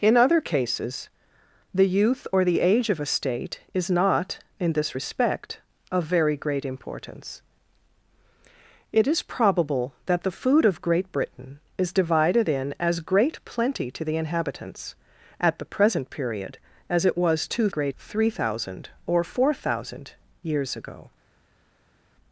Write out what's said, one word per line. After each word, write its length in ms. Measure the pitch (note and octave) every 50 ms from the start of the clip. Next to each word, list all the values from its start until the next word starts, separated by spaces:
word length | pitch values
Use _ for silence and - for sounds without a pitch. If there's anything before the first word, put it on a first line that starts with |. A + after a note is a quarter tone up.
In 160 | G#3 G#3+ A#3+
other 240 | B3 A#3+ C4+ E4 E4
cases, 680 | - - E3+ C#3 B2 G#2+ - - F#2 B2 C3 - - - _ _ _ _ _ _ _ _ _ _ _ _ -
the 120 | F#3 G3
youth 380 | F#3+ F3+ G3 G#3 A3+ C4 - - -
or 120 | - F#3+ F#3
the 160 | F3+ F3 -
age 300 | - F3+ G3+ B3 A3+ -
of 100 | F3+ D3+
a 60 | D3
state 560 | - - - - C#3 A#2+ B2 C#3 E3 - - _ _ -
is 180 | F#3 F3 -
not 480 | F3+ F3+ F#3 G3 D#3 C3+ F3+ - - - - _ _ _
in 140 | F#3 E3+ D3+
this 220 | D3+ D3 -
respect 680 | - C3 - - - - B3 G3+ B2+ - - - - - _ _ _ _ _ _
of 140 | - F3+ E3
very 320 | D3+ F3+ E3+ D#3+ D3+ D3+
great 280 | D3 - D3+ C#3+ C#3 C3
importance. 800 | C3+ C3 - - - B2 A#2+ - - - - - - - - _ _ _ _ _ _ _ _ _ _ _ _ _ _ _ _ _ _ _ _ _ - _ _ - - _ _ _ _
It 160 | - A3 G#3 C4
is 140 | E4 -
probable 720 | - - - - A3+ G3+ F3 F3+ D#3+ C#3+ C#3+ B2+ A#2+ C#3 - _ _
that 180 | - F3+ F3
the 80 | - F#3
food 340 | F3 - - C4 C#4 D#4 B3+
of 160 | G#3 E3+ -
Great 300 | - E3+ E3+ E3+ F#3+ -
Britain 480 | - C#3+ B2 - _ - B2 B2+ C#3 C#3+ _ _ _
is 140 | - F#3 F3
divided 560 | - G3 F3+ D#3+ E3+ D#3 D#3 E3+ G3 A#3 G#3+
in 280 | E3 C#3+ C3+ C3 C#3+ - _
as 220 | F3 E3+ F3 E3
great 420 | D#3+ - F#3 G3 A#3+ D#4+ - -
plenty 480 | _ - - - A3+ C4+ C4+ - D3 B2
to 140 | - - D#3
the 100 | D#3 D#3
inhabitants, 800 | D#3+ D#3+ D3 E3 E3+ D#3+ D3+ - - G#2 F#2+ - - - - - _ _ _ _ _ - - - _
at 180 | - E3+ - -
the 60 | D3
present 460 | _ - - G3+ A3+ G#3+ E3 C3 _
period, 480 | - - C3+ A#2+ A2+ G2+ F#2+ - - - _ _ _ _ _ _
as 160 | F3 E3+ E3
it 120 | F#3 -
was 320 | F3 F3+ E3+ D#3+ D#3 - -
two 200 | - - A3+ G3+
great, 280 | - D3+ C#3+ C#3+ -
three 320 | - - - - G#3+ A3 A3+
thousand, 600 | - - C3+ A2+ G#2+ A2+ - F#2+ F#2 - - - - - -
or 180 | - F3 E3+ E3+
four 300 | - - B3 B3+ D4 D4
thousand 580 | - - D3+ A#2+ A2+ A2+ - A#2+ - C#3 - - _ _ _ _ _
years 340 | - E3 D3+ C#3+ C#3 B2 -
ago. 340 | A2+ - - E2+ D#2+ - - _ _ _ _ _ _ _ _ _ _ _ _ _ _ _ _ _ _ _ _ _ _ _ _